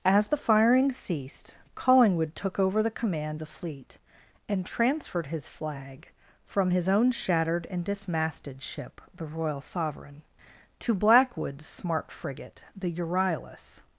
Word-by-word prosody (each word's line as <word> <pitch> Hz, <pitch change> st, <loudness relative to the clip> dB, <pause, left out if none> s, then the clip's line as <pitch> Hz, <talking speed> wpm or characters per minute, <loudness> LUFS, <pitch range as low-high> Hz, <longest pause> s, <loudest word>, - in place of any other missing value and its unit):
As 200 Hz, +3 st, +5 dB
the 300 Hz, -, +2 dB
firing 245 Hz, +3 st, +5 dB
ceased, 155 Hz, -, -6 dB, 0.2 s
Collingwood 200 Hz, -12 st, +5 dB
took 195 Hz, +1 st, -4 dB
over 195 Hz, +2 st, +3 dB
the 225 Hz, -, +1 dB
command 155 Hz, -9 st, -3 dB
the 155 Hz, -, -7 dB
fleet, 155 Hz, -3 st, -10 dB, 0.5 s
and 190 Hz, -3 st, -1 dB
transferred 235 Hz, -, 0 dB
his 155 Hz, -2 st, -5 dB
flag 135 Hz, -3 st, -9 dB, 0.4 s
from 190 Hz, -2 st, +1 dB
his 180 Hz, 0 st, +1 dB
own 220 Hz, +6 st, +5 dB
shattered 170 Hz, -6 st, 0 dB
and 180 Hz, -3 st, -3 dB
dismasted 160 Hz, -8 st, -3 dB
ship, -, -, -7 dB, 0.2 s
the 165 Hz, -2 st, -7 dB
"Royal 155 Hz, -2 st, -3 dB
Sovereign," 150 Hz, -2 st, -5 dB, 0.6 s
to 230 Hz, -, +1 dB
Blackwood's 215 Hz, -, +4 dB
smart 165 Hz, -3 st, -4 dB
frigate, 135 Hz, -, -9 dB
the 185 Hz, -3 st, -3 dB
"Euryalus." 175 Hz, 0 st, -3 dB
175 Hz, 135 wpm, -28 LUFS, 155-210 Hz, 0.6 s, As